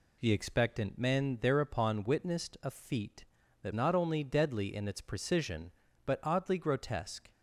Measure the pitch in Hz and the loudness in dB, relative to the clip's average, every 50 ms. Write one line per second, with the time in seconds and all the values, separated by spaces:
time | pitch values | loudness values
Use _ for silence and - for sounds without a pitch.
0 | _ _ _ _ - 113 107 98 - - - 123 120 113 - - 107 98 - - | _ _ _ _ 2 2 2 2 0 -2 2 2 2 2 0 -4 -4 -4 -2 -2
1 | 120 127 135 135 139 139 127 113 123 123 135 147 147 - - 120 113 110 107 107 | 0 2 2 2 2 0 -2 0 2 4 4 4 2 0 0 2 2 2 2 0
2 | 95 110 143 - - 180 170 170 - - - - - 139 - - - - 151 117 | 2 0 0 0 0 -2 -4 -4 -4 -8 -12 -8 -10 -10 -10 -10 -6 -2 -2 -2
3 | 104 113 _ - - _ _ _ _ _ _ _ - 104 101 110 127 165 180 180 | -2 -4 _ -20 -20 _ _ _ _ _ _ _ -6 -4 -2 0 2 4 4 2
4 | 175 165 160 156 147 131 147 147 156 151 123 107 101 101 98 104 104 101 - - | 2 2 0 -2 -2 0 2 2 2 2 2 -2 -2 -2 -2 -4 -4 -4 -4 -6
5 | - - 110 98 - - 175 170 147 - 87 78 82 90 - _ _ _ _ _ | -8 -8 -6 -6 0 2 2 2 2 0 -6 -6 -8 -12 -16 _ _ _ _ _
6 | _ - 135 - - 151 165 185 180 - 185 180 - 156 139 127 - - 117 85 | _ -2 -2 0 0 0 0 0 2 0 -2 0 2 0 0 0 0 -4 -4 -4
7 | 82 - - - _ - _ _ | -4 -6 -12 -14 _ -20 _ _